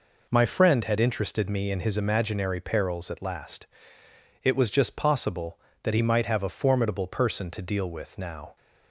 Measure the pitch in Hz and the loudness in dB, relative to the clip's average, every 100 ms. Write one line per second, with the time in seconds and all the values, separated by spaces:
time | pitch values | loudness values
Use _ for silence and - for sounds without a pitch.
0 | _ _ _ 120 120 - 185 131 107 107 | _ _ _ 4 4 6 6 6 2 2
1 | 120 - 104 - 98 101 101 95 110 101 | 2 2 -2 0 -2 -2 -2 0 0 0
2 | 101 107 113 104 95 90 - 110 95 87 | 0 0 0 -2 -2 -4 -2 0 0 -2
3 | - 85 95 87 71 - - _ - - | -6 -6 -6 -8 -10 -12 -14 _ -20 -20
4 | - - _ _ - 131 120 - 123 - | -20 -20 _ _ -2 2 2 2 2 2
5 | 147 139 - 87 82 - _ _ - 110 | 0 2 0 -2 -8 -10 _ _ -2 0
6 | 117 117 113 107 95 - 135 131 110 98 | 2 0 0 -2 -2 0 0 2 0 -2
7 | 92 - 120 - 92 - 92 101 92 82 | -6 -2 -2 -2 -4 -6 -4 -2 -2 -6
8 | 73 - 90 78 73 - _ _ _ | -12 -10 -10 -10 -14 -18 _ _ _